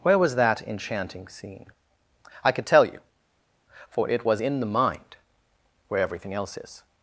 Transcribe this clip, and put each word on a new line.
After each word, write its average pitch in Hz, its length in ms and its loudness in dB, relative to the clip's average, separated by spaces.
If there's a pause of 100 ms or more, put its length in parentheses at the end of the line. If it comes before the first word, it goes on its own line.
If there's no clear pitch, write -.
Where 190 160 4
was 165 180 2
that 117 320 4
enchanting 95 600 -8
scene? - 400 -16 (760)
I 131 80 4
could - 140 -6
tell 151 200 6
you: - 140 -10 (920)
for - 200 -2
it 117 160 0
was 110 180 2
in 135 200 -2
the 120 60 -2
mind, 104 500 -2 (720)
where 98 140 0
everything 90 320 -6
else 101 240 -6
is. - 260 -18 (180)